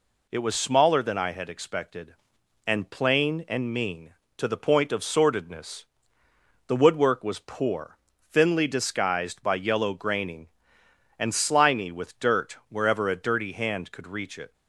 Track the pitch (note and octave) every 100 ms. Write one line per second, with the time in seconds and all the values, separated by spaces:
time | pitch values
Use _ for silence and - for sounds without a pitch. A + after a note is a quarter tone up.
0 | _ _ _ A#2+ A#2 - - C3+ D#3 D3+
1 | A#2 G2+ F2+ F2 F2 E2+ - F#2+ E2 F2
2 | E2 _ _ _ _ _ - G#2+ F#2 -
3 | C3 C#3 D3 D#3+ E3 B2+ A#2+ A#2 A2 E2
4 | D#2+ _ _ - A#2+ A2 - D3 C#3+ A2+
5 | - D#3 D#3 A2+ E2+ E2 - - - _
6 | _ _ _ _ _ _ _ B2+ D3 D#3
7 | C#3 B2+ G#2+ G2 - - C3 E2+ D2+ _
8 | _ _ _ D3+ E3 E3 D3+ B2+ - -
9 | F#2+ F2+ F2+ - G#2 F#2+ G2+ A2 G#2 F#2
10 | G#2 G2+ F#2+ E2 E2 _ _ _ _ _
11 | _ - A2+ - - D3 D3 B2 F#2 E2+
12 | F2+ - B2 G#2+ - - _ G#2+ G#2+ G#2+
13 | G2 F#2 A#2 A#2 G#2 G2+ A2+ G2+ E2+ -
14 | F2 G#2 F#2+ - C#2+ _